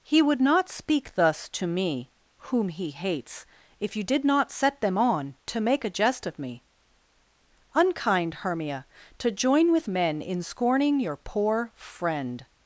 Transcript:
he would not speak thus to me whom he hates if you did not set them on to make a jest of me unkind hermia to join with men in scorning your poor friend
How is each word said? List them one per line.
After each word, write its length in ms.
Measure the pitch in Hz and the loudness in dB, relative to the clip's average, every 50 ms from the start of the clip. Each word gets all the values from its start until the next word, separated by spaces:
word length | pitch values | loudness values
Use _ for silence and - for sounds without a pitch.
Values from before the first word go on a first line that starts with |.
| _ | _
he 180 | - 294 320 | 2 4 4
would 200 | 311 294 294 247 | 4 4 4 4
not 280 | 262 277 311 370 359 - | 4 4 4 4 2 0
speak 460 | - - - - 302 285 - - - | -8 -12 -2 0 0 0 0 -2 0
thus 340 | - 170 160 156 - - - | 4 4 4 4 0 -10 -12
to 160 | - - 190 | -8 -6 -4
me 460 | 170 170 180 190 175 143 123 123 _ _ _ _ _ _ | -2 -2 -2 -2 -2 -4 -4 -8 _ _ _ _ _ _
whom 320 | _ - - 262 240 214 185 | _ -8 -2 0 0 0 0
he 220 | 156 165 185 151 | -4 -6 -8 -8
hates 540 | 139 147 170 196 170 139 - - - - - _ _ _ _ _ _ _ | -6 -6 -4 -4 -4 -4 -6 -10 -16 -16 -16 _ _ _ _ _ _ _
if 160 | 208 202 - | -8 -6 -4
you 80 | 214 202 | -6 -2
did 200 | - 262 294 277 | 0 0 2 2
not 280 | 277 277 285 254 - | 2 2 2 0 -2
set 300 | - - 269 277 277 _ | -2 0 0 0 0 _
them 160 | - 196 185 | -2 0 2
on 380 | 196 233 254 196 156 139 139 131 _ _ | 2 2 2 2 0 -4 -6 -10 _ _
to 120 | - - 233 | -8 -6 -2
make 240 | 214 226 269 285 - | 0 0 0 0 -2
a 60 | 208 | -6
jest 380 | - - 208 240 254 - - | -2 0 0 0 0 -2 -8
of 100 | 175 - | -10 -8
me 260 | - 139 127 120 117 _ _ _ _ _ _ _ _ _ _ _ _ _ _ _ _ _ _ _ _ _ _ - | -8 -10 -10 -10 -14 _ _ _ _ _ _ _ _ _ _ _ _ _ _ _ _ _ _ _ _ _ _ 0
unkind 600 | 294 359 381 349 - - 233 196 180 170 165 156 | 2 2 2 2 0 0 2 2 2 0 -2 -6
hermia 500 | - - 190 170 165 156 147 143 131 131 _ _ - - - - | -4 -4 -4 -4 -2 -4 -4 -6 -8 -10 _ _ -20 -20 -20 -16
to 140 | _ - 240 | _ -4 -4
join 400 | 202 - - 254 269 302 330 339 | -2 0 2 2 4 4 6 4
with 180 | 330 330 - | 4 2 0
men 340 | 220 185 185 175 165 151 151 | 0 0 0 0 0 0 -2
in 220 | - - 185 180 | -4 -4 -4 -4
scorning 580 | 170 - - - 240 240 254 269 285 294 285 277 | -4 -8 -6 -2 0 2 2 4 4 4 2 2
your 180 | 240 165 143 | 0 -2 -4
poor 540 | - _ - - 214 208 214 220 226 240 226 _ | -6 _ -4 -2 0 2 2 2 0 -2 -4 _
friend 720 | - - - - - 175 170 160 147 135 123 123 123 127 _ _ _ _ | -20 -20 -18 -10 -2 -2 -2 0 0 -4 -4 -6 -8 -12 _ _ _ _